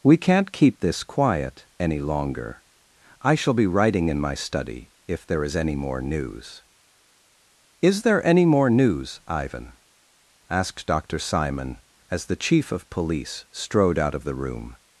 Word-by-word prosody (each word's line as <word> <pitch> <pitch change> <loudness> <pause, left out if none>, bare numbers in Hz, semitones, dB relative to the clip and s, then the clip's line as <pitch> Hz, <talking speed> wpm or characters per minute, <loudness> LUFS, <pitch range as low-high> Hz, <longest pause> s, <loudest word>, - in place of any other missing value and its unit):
We 150 +4 +9
can't 190 +3 +3
keep 145 -4 +4
this - - -1
quiet - - -1
any 80 -4 -1
longer. 70 -3 -5 0.6
I 145 +4 +4
shall 145 -2 +1
be 115 -3 +3
writing 100 -2 +2
in 75 -2 -2
my 75 -1 -2
study 65 -2 -6 0.2
if - - -7
there 75 -2 -1
is 75 +4 -5
any 80 -3 -1
more 70 -2 -5
news." 70 0 -7 1.2
"Is 195 +4 +5
there 220 -3 +3
any 170 +1 +7
more 140 -6 +5
news, 115 - +2
Ivan?" - - -7 0.8
asked 95 +1 -3
Doctor - - -2
Simon, 70 -4 -3 0.3
as - - -4
the - - -3
chief 160 -4 +1
of 90 - -6
police 80 -3 -5
strode 90 -5 +1
out 75 -2 -1
of - - -7
the 70 - -5
room. 65 -2 -8
85 Hz, 155 wpm, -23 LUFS, -, 1.2 s, We